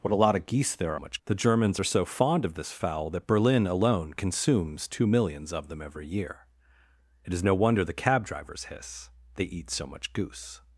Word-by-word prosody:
What 100 - -2
a 105 +1 +5
lot 105 -1 +6
of 95 - -3
geese 130 +4 +1
there 80 -4 -3
much! - - -8
The 105 - -1
Germans 105 -2 +3
are 95 - 0
so - - +2
fond - - +1
of - - -3
this - - -8
fowl 75 0 -4
that 90 0 -6
Berlin 110 0 +4
alone 90 -4 +1
consumes 90 - 0
two 120 - -1
millions 90 -10 +1
of 80 -2 -7
them 80 -2 -11
every 75 0 -12
year. 95 -6 -7 0.8
It 90 - -8
is 90 0 -2
no 100 -1 +5
wonder 105 -2 +3
the 85 - -7
cab 130 -4 +2
drivers - - -9
hiss, 60 0 -13 0.3
they 95 - -1
eat 85 -3 -11
so - - -3
much - - -9
goose 60 0 -7
95 Hz, 210 wpm, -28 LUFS, 80-110 Hz, 0.8 s, lot